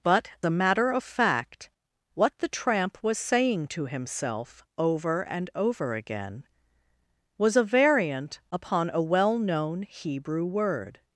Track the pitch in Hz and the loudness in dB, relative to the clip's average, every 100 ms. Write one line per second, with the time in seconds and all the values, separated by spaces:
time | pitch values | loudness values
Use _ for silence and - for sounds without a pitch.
0 | 175 196 - - 170 165 185 196 254 254 | 4 2 2 -4 0 2 2 2 2 0
1 | - - 220 123 131 - - _ _ _ | -4 0 2 2 -4 -18 -20 _ _ _
2 | _ - 233 _ - - - 208 185 - | _ 0 0 _ -6 -4 -2 0 -2 -4
3 | 220 220 - 247 254 196 147 - 139 135 | -4 -4 0 2 2 0 -4 -6 -6 -6
4 | 127 - 131 110 120 - _ - 165 160 | -8 -6 -4 -4 -8 -16 _ -2 0 0
5 | 165 165 - 175 180 - 214 240 135 110 | 0 -2 -2 -6 -6 -2 -2 -2 -4 -4
6 | - 104 98 104 - _ _ _ _ _ | -4 -6 -6 -10 -16 _ _ _ _ _
7 | _ _ _ - 214 226 214 247 285 285 | _ _ _ 0 4 4 4 4 6 4
8 | 165 135 143 - _ 180 - 180 165 170 | 2 -2 -6 -12 _ -10 -2 0 0 0
9 | 160 185 202 233 202 156 151 175 202 - | 2 4 4 2 0 0 -2 -4 -8 -10
10 | 160 139 143 160 180 196 208 143 98 - | -6 -6 -4 -4 -2 -2 -2 -2 -6 -14
11 | _ | _